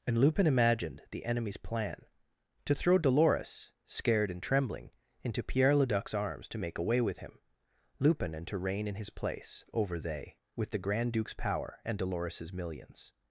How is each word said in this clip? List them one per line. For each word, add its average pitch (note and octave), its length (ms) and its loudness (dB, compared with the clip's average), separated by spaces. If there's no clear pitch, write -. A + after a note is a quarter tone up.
And A#2 100 2
Lupin D#3 300 6
imagined A#2 640 2
the - 140 -6
enemy's A#2 320 -2
plan: - 480 -4
to - 80 2
throw F3+ 240 4
Dolores, C#3+ 720 2
scared G#2+ 460 0
and F2 100 -6
trembling, G#2 500 -2
into A#2+ 220 -4
Pierre C3 320 4
Leduc's A#2 380 2
arms, G2 360 -4
to - 80 -6
make F2 200 -4
away G#2+ 240 2
with G2+ 180 0
him, - 200 -12
Lupin, C3 340 2
and D#2+ 140 -6
to G2+ 100 -4
reign F#2+ 300 -2
in G2+ 80 -4
his G#2 160 -8
place, - 520 -6
over F#2 260 -2
they, D#2 380 -6
with A2 160 -4
the G#2 80 -2
grand A2 340 -2
duke's A2+ 220 -2
power E2+ 500 -2
and G#2 140 -2
Dolores's F2+ 520 -2
millions. E2+ 640 -8